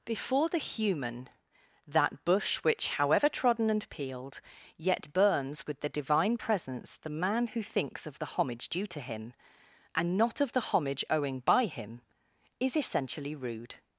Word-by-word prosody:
Before 265 +7 +1
the 340 - 0
human 140 - -2 0.6
that 145 - +2
bush 185 +4 +3
which, 155 - +2
however 145 - +4
trodden 235 -5 +2
and 215 -1 0
peeled, 130 -2 -7 0.4
yet 160 -3 -1
burns 150 -8 +2
with 150 -2 -6
the 150 - -1
divine 150 - +2
presence 185 - -2
the 155 - -9
man 195 +10 0
who 230 0 -4
thinks 145 -9 -3
of 150 - -10
the - - -3
homage 120 -2 -2
due 190 +5 -2
to 165 -5 -5
him, 115 -2 -8 0.6
and 175 +3 +1
not 230 +4 +2
of 285 -4 +2
the 255 - +2
homage 140 - +1
owing 140 -4 0
by 240 - +5
him, 120 - -9 0.6
is 260 +3 +1
essentially 145 - -1
rude. 120 -3 -7
155 Hz, 160 wpm, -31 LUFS, 135-220 Hz, 0.6 s, by